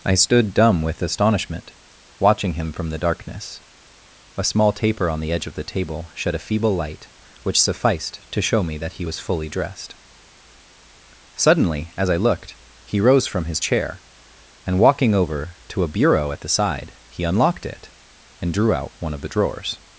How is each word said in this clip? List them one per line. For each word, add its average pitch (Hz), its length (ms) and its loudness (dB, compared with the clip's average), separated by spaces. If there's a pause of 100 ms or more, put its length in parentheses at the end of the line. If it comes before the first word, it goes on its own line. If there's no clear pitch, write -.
I 95 120 2
stood 110 400 4
dumb 104 260 4
with 80 220 -2
astonishment, 98 680 -2 (440)
watching 98 360 2
him 80 200 -4
from 85 160 -4
the 80 80 -4
darkness. 85 640 -6 (720)
A 95 80 -4
small 107 280 2
taper 101 400 0
on 78 80 -2
the 78 120 -2
edge 85 140 -2
of 82 80 -10
the 78 100 -6
table 82 520 -6
shed - 180 -4
a 78 140 -6
feeble 107 280 0
light 78 340 -6 (340)
which 95 160 0
sufficed - 640 -2 (100)
to - 80 0
show 101 240 0
me 78 140 -4
that 82 160 -6
he 90 100 -8
was 82 180 -6
fully 80 300 -4
dressed. 87 460 -6 (1400)
Suddenly, 85 600 2
as 95 140 2
I 85 60 4
looked, 98 400 0 (280)
he 101 160 0
rose 127 240 6
from 85 200 -4
his 80 140 -4
chair, - 460 -2 (640)
and 92 140 2
walking 120 340 4
over 78 420 -2 (120)
to 92 160 -2
a 80 40 -2
bureau 82 440 2
at - 80 -8
the - 80 -12
side, 90 460 -4 (140)
he - 140 -8
unlocked 113 420 0
it - 260 -12 (500)
and 87 120 -2
drew 101 220 2
out 69 240 -4
one 78 160 -4
of 71 60 -8
the - 80 -8
drawers. - 500 -4 (200)